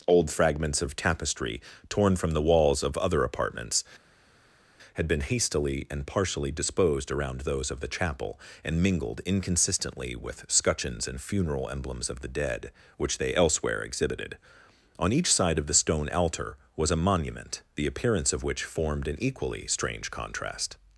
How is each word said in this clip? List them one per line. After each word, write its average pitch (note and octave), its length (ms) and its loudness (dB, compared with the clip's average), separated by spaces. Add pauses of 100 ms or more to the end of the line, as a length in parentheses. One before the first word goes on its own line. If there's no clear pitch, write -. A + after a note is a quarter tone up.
Old F2 240 8
fragments D#2 500 2
of C2+ 140 -4
tapestry, - 680 -2 (260)
torn G2 280 4
from F2 160 0
the D#2 100 2
walls D2+ 400 6
of C#2 160 -2
other E2 260 2
apartments, - 600 -2 (1120)
had E2 140 0
been D#2 140 2
hastily D2 680 -2
and D2 160 -6
partially D2 460 -2
disposed D2 580 0
around C2+ 320 -4
those C#2 280 -4
of C2 100 -8
the - 80 -8
chapel, C2+ 500 -4 (240)
and E2 200 0
mingled D2 420 0
inconsistently E2+ 880 -2
with A1+ 340 -10
scutcheons - 600 0
and C2 140 -8
funeral D2 480 -2
emblems B1+ 400 -6
of - 100 -8
the - 80 -8
dead, C2 420 -4 (280)
which D2 180 -2
they B1+ 180 -2
elsewhere C2 480 4
exhibited. - 540 -4 (640)
On F2 120 4
each F3 200 2
side E2 260 4
of D2 100 -2
the D2 60 -2
stone D2+ 360 2
altar E2 480 0 (180)
was D#2 160 2
a D#2+ 60 2
monument, D#2+ 640 0 (140)
the D2 100 -2
appearance D#2 480 0
of C2 100 -4
which C#2+ 200 -4
formed D2+ 440 -2
an D2+ 120 -4
equally C2 460 -4
strange - 440 -4
contrast. - 680 -8 (220)